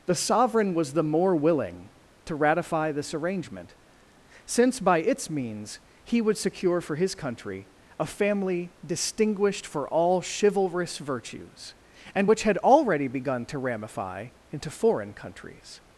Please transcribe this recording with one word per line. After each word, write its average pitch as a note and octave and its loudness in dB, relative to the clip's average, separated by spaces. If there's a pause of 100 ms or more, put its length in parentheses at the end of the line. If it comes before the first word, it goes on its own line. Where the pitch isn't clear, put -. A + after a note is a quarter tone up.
The F3+ 2
sovereign A3 2
was D#3+ 0
the D#3+ 2
more E3 4
willing A#2+ 0 (360)
to E3 -6
ratify D#3 2
this C#3+ -6
arrangement C#3+ -6 (720)
since B3 2
by F3+ 4
its - 0
means A2+ -6 (240)
he A#3 0
would G#3+ 2
secure F3 0
for D#3+ -6
his F#3 0
country G#2 -8 (320)
a D#3 0
family F#3+ -2 (120)
distinguished G3 0
for C#3 -4
all E3+ 2
chivalrous F3+ 0
virtues, - -10 (400)
and G3 2
which G#3+ 4
had G#3 4
already G3+ 6
begun B2+ -2
to C#3+ -8
ramify G#2+ -6 (220)
into D3+ -10
foreign A#2+ 0
countries. - -16 (180)